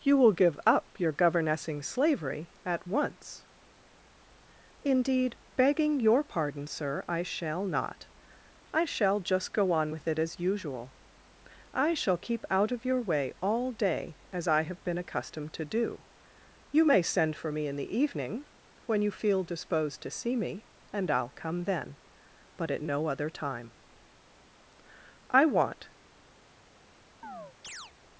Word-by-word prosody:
"You 280 -1 +6
will 240 -5 +9
give 175 -5 +3
up - - +3
your 170 -3 +2
governessing 160 -2 +1
slavery 260 - -1
at 175 0 -2
once." 240 +11 -3 1.4
"Indeed, 255 -2 +2 0.2
begging 290 +3 +4
your 235 +4 +5
pardon, 145 - -3
sir, 145 -1 -4
I 170 -1 -1
shall 175 0 -3
not. 190 - -3 0.7
I 325 +2 +3
shall 205 - +2
just 185 -1 -1
go 195 -4 +3
on 155 -2 +1
with 155 +1 -9
it 160 -1 +1
as 165 +2 -2
usual. 150 - -3 0.8
I 305 +6 +2
shall 185 - +1
keep 230 +5 -4
out 200 +4 +3
of 245 0 -4
your 255 0 +2
way 150 - -1
all 235 +6 0
day, 195 -7 -2
as 180 -2 -4
I 155 -1 +5
have 180 +3 -8
been 175 -2 -1
accustomed 155 -3 -6
to 160 - -4
do: 225 +9 -2 0.7
you 315 +2 +6
may 275 -11 +7
send 160 -2 +1
for 155 - -5
me 150 0 -2
in 140 - -4
the 145 +9 -4
evening, 285 -1 -1 0.4
when 220 -3 +1
you 210 0 +1
feel 195 -1 +1
disposed 160 -3 -3
to - - -7
see 245 +2 -2
me, 215 -2 -4 0.3
and 195 -3 -1
I'll 125 0 0
come 175 +2 -5
then; 165 - -3 0.6
but 165 -3 -3
at - - -2
no 150 +1 -1
other 150 +1 -2
time." 120 -7 -7 1.6
"I 265 +4 +8
want 315 - +1
180 Hz, 145 wpm, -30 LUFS, 155-235 Hz, 1.6 s, will